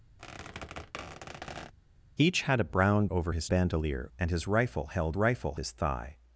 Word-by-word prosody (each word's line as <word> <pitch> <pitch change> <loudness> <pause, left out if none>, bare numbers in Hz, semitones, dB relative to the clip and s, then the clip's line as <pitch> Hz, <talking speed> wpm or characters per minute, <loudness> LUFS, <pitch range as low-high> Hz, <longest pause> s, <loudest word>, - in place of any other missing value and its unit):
Each 175 +5 +5
had 135 -5 +2
a - - +2
brown 100 +2 +3
over 90 -2 -2
his 80 -1 -3
bandolier 80 -8 -1
and 90 -1 -2
his 85 +1 -3
rifle 105 - 0
held 80 +4 -3
rifle 115 +4 0
his - - -6
thigh. 65 +4 -5
90 Hz, 130 wpm, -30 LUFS, 80-105 Hz, -, Each